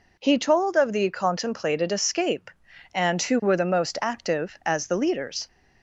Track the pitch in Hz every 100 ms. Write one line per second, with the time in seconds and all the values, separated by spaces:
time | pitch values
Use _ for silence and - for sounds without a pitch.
0 | _ _ 269 277 285 320 392 339 262 208
1 | 190 - 190 180 233 220 160 151 170 202
2 | - - 359 160 - _ _ - - 190
3 | 175 175 - 254 202 185 180 180 165 -
4 | 226 233 - 156 165 - 165 156 - 180
5 | 311 233 135 - - _ _ _